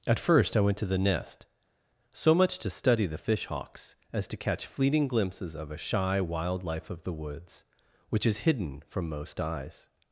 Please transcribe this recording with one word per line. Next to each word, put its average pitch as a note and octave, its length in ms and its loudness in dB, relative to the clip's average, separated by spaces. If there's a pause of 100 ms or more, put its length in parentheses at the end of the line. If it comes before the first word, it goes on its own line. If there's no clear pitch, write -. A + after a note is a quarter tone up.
At A#2 120 4
first D3 380 4
I G#2+ 40 6
went G2+ 180 4
to G2 80 -2
the F#2+ 100 2
nest, F#2+ 480 0 (680)
so D#3+ 240 4
much F#3 240 4
to F#2+ 100 -2
study A2+ 360 2
the D#2 120 -4
fishhawks - 800 -4 (160)
as G#2 160 -2
to G#2+ 100 -4
catch - 280 -4
fleeting C#3 420 0
glimpses F#2+ 480 -2
of D2+ 160 -8
a D2 60 -6
shy, F#2+ 420 0
wild F2 440 -2
life D#2+ 260 -4
of E2+ 140 -8
the F2+ 100 -4
woods, D2+ 500 -8 (460)
which G#2+ 160 0
is A2 140 2
hidden F2+ 480 0
from F2 200 -4
most D2 320 -6
eyes. D#2 480 -6 (240)